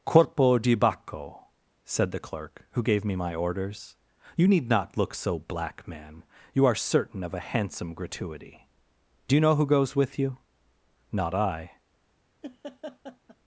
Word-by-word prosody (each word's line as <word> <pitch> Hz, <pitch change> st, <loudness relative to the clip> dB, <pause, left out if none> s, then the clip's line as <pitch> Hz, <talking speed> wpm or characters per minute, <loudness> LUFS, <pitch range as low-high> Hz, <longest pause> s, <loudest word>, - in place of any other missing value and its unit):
"Corpo 150 Hz, -6 st, +6 dB
di 120 Hz, +1 st, +3 dB
Bacco," -, -, -2 dB, 0.4 s
said -, -, -1 dB
the -, -, -5 dB
clerk -, -, -12 dB
who 120 Hz, -, -2 dB
gave 105 Hz, -2 st, +1 dB
me 100 Hz, -2 st, -1 dB
my 90 Hz, -2 st, -4 dB
orders, 95 Hz, +4 st, -5 dB, 0.4 s
"you 175 Hz, -, +5 dB
need 175 Hz, -11 st, +4 dB
not 110 Hz, -6 st, +1 dB
look -, -, 0 dB
so -, -, -2 dB
black, -, -, -8 dB
man. 75 Hz, -1 st, -14 dB, 0.3 s
You 135 Hz, 0 st, +5 dB
are 120 Hz, -4 st, +4 dB
certain 95 Hz, -, 0 dB
of 85 Hz, -, -7 dB
a 90 Hz, -, -4 dB
handsome 90 Hz, -5 st, -4 dB
gratuity. -, -, -10 dB, 0.6 s
Do 140 Hz, -, +5 dB
you 150 Hz, -, +5 dB
know 155 Hz, 0 st, +6 dB
who 150 Hz, 0 st, +3 dB
goes 140 Hz, -1 st, +2 dB
with 140 Hz, -1 st, +1 dB
you?" 135 Hz, -2 st, -1 dB, 0.7 s
"Not 95 Hz, -4 st, -2 dB
I." 95 Hz, -6 st, -3 dB
110 Hz, 150 wpm, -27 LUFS, 90-135 Hz, 0.7 s, Corpo